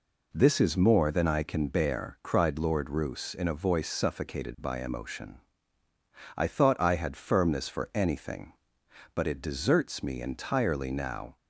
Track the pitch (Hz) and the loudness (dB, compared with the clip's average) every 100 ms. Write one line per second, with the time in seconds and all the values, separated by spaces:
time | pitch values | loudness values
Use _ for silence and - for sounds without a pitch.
0 | _ _ _ 78 151 - 98 82 98 107 | _ _ _ 4 4 6 2 6 6 6
1 | 76 85 82 78 78 80 73 87 76 58 | 4 2 2 0 -2 -2 0 2 0 -2
2 | - - - 104 82 73 80 78 69 73 | -6 -12 -2 2 2 2 0 0 0 -2
3 | 73 60 - - 85 76 95 85 78 - | -2 -4 -10 -4 -4 0 0 0 -2 -2
4 | 92 - 78 - 60 60 65 64 62 58 | -2 -2 -8 -6 -8 -6 -6 -4 -4 -6
5 | 57 - 52 50 _ _ _ _ _ _ | -8 -12 -12 -16 _ _ _ _ _ _
6 | _ - - - 85 - 135 127 87 87 | _ -20 -16 -2 -2 4 4 4 2 2
7 | 78 67 - 98 87 69 - - - 107 | -2 -6 0 2 2 0 -4 -6 -4 0
8 | 92 73 - - - _ _ _ _ - | 0 0 -6 -10 -12 _ _ _ _ -20
9 | - - 78 69 78 69 85 165 - - | -8 -4 -2 -2 -6 -4 2 2 0 -6
10 | 69 64 62 65 - 135 107 71 65 69 | -6 -4 -6 -8 -4 0 0 0 -2 -4
11 | 65 55 53 - | -4 -8 -12 -16